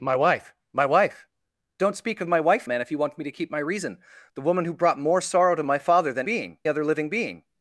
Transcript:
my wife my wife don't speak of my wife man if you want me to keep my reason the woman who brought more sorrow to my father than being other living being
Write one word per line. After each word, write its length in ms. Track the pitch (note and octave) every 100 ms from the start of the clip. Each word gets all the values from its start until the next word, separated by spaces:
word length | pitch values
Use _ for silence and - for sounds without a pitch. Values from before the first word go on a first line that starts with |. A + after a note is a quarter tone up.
my 120 | C3
wife 400 | C3 D#3+ C3 - _ _
my 140 | B2+ C#3
wife 400 | E3 F#3+ - - _ _ _ _ _
don't 180 | G3
speak 260 | G3 A#3 G#3+
of 60 | E3+
my 120 | E3+
wife 280 | D#3+ G#3+
man 160 | - B2
if 100 | A#2+
you 80 | D3
want 200 | D3 -
me 60 | D3
to 60 |
keep 180 | - D#3+
my 80 | D3+
reason 420 | D3 G3+ D#3+ F2+ _ - _ -
the 60 |
woman 240 | C#3+ F3+ E3+
who 80 |
brought 260 | D3+ E3+ C#3
more 220 | D3 F3+
sorrow 340 | - F3+ F3+ E3
to 80 |
my 160 | C#3+ C#3+
father 340 | - E3+ D#3
than 140 | B2+
being 360 | C#3+ A3+ F#2+ D#2+ D#3
other 160 | D3+
living 240 | D3+ D#3 D3+
being 360 | G#3 E3 E2 _ _